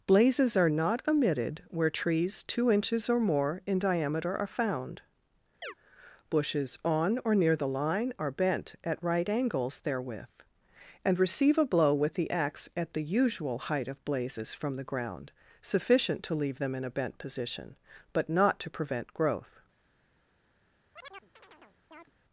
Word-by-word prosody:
Blazes 240 +4 +6
are 175 -3 +6
not 165 +11 +1
omitted 175 - +2
where 160 -1 +1
trees 170 +4 -1
two 240 0 +2
inches 220 +2 +2
or 240 0 +3
more 155 -4 +1
in 195 -1 +1
diameter 175 -2 0
are 205 - -2
found. 195 - -3 1.3
Bushes 145 -3 0
on 165 +8 +2
or 220 -2 +3
near 165 -5 +5
the 145 -3 -2
line 160 - -1
are 150 -2 -2
bent 185 +6 -1
at 165 0 -3
right 170 +1 0
angles 210 - -1
therewith, 125 -7 -5 0.8
and 185 -2 +3
receive 275 - +4
a 310 - +5
blow 165 - +4
with 150 +2 +1
the 175 -4 -2
axe 155 -4 -2
at 170 -1 -4
the 155 - -2
usual 170 - 0
height 140 -3 -3
of 135 0 -10
blazes 125 -5 -3
from 145 -3 -5
the 135 - -7
ground, 125 -3 -6 0.3
sufficient 245 +6 +2
to 165 - -3
leave 140 -3 -3
them 135 -1 -2
in 130 0 -5
a 130 - -5
bent 130 0 -5
position, 130 -3 -6 0.4
but - - 0
not 195 +5 +4
to 165 - -7
prevent 140 -7 -5
growth. 155 -2 -2
160 Hz, 150 wpm, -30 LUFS, 140-200 Hz, 1.3 s, Blazes